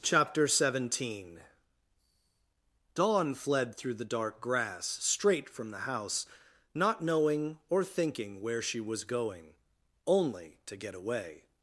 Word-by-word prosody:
CHAPTER 150 0 +5
seventeen 120 -11 +1 1.5
Dawn 180 -6 +3
fled 130 -4 0
through 125 - -4
the 120 +1 -8
dark 110 -1 -3
grass, 125 +2 -1
straight 195 -8 +3
from 115 -4 -10
the 100 - -10
house, - - -2 0.5
not 190 +3 +2
knowing 155 -1 +2
or 190 +2 +3
thinking 155 - -3
where 115 +1 -2
she 115 - -1
was 110 -1 -4
going, 110 -10 -5 0.5
only 125 - +1
to - - -10
get - - -9
away. - - -6
125 Hz, 125 wpm, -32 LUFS, 110-155 Hz, 1.5 s, CHAPTER